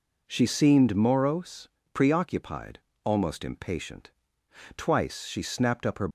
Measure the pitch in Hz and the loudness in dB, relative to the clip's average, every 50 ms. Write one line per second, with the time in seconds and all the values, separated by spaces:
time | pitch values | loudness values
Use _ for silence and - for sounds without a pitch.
0 | _ _ _ _ _ _ - - 127 - - - 151 147 143 139 131 113 95 98 | _ _ _ _ _ _ 0 0 0 0 2 2 4 6 8 6 6 4 4 2
1 | 110 120 131 135 135 143 151 180 175 - - - - _ _ _ _ _ _ - | 2 2 2 2 0 0 -2 -4 -8 -12 -18 -20 -20 _ _ _ _ _ _ 2
2 | 139 139 156 170 180 - - 85 - - 82 64 55 52 - - _ _ _ _ | 2 4 4 2 0 -2 -6 -8 -6 -8 -12 -12 -12 -14 -18 -20 _ _ _ _
3 | _ 110 104 104 95 78 - - - 65 62 _ - - 90 73 - - 57 50 | _ 0 0 2 0 0 -4 -6 -8 -10 -10 _ -8 -6 -6 -6 -6 -10 -16 -18
4 | _ - _ _ _ _ _ _ _ _ _ - - - - - - - 156 123 | _ -20 _ _ _ _ _ _ _ _ _ -20 -20 -20 -16 -6 -2 0 2 2
5 | 78 67 - - - - - 107 85 - - - 123 120 120 - - 113 - - | 0 -2 -6 -12 -12 -8 -8 -6 -6 -6 -2 0 0 0 0 0 -4 -6 -4 -2
6 | 104 85 | -4 -4